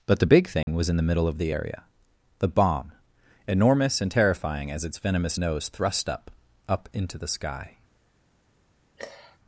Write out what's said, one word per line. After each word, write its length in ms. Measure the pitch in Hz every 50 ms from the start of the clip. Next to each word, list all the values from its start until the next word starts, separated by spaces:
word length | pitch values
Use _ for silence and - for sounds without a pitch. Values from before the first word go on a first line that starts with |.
| _
But 140 | - - -
the 60 | -
big 240 | - 135 175 180
thing 260 | - - 82 76 - 80
was 160 | 85 85 85
in 80 | 85
the 60 | 85 82
middle 240 | 82 85 85 82
of 120 | 82 78 80
the 120 | 87 80
area: 340 | 78 78 76 - - - - _ _ _ _ _ _ _ _ _ _
The 100 | _ -
bomb, 440 | 90 - 107 98 90 78 67 67 76 - _ _ _ _ _ _ _ _ _ _
enormous 520 | - 98 95 107 127 135 139 135 135 - -
and 120 | 101 95
terrifying 600 | - 123 107 98 87 - - 78 76 71 71 71
as 120 | 73 76 82
its 160 | 82 - -
venomous 400 | - 101 92 87 87 85 -
nose 320 | 90 87 85 78 76 - -
thrust 400 | - - 95 95 - - - -
up 240 | 67 - _ - - _ _ _ _ _ _ -
up 200 | 95 - - -
into 240 | - 104 95 90 -
the 120 | - 85 -
sky. 500 | - - - 76 67 - 95 - - _ _ _ _ _ _ _ _ _ _ _ _ _ _ _ _ _ _ _ _ _ _ _ _ _ - - - - - - _ _ _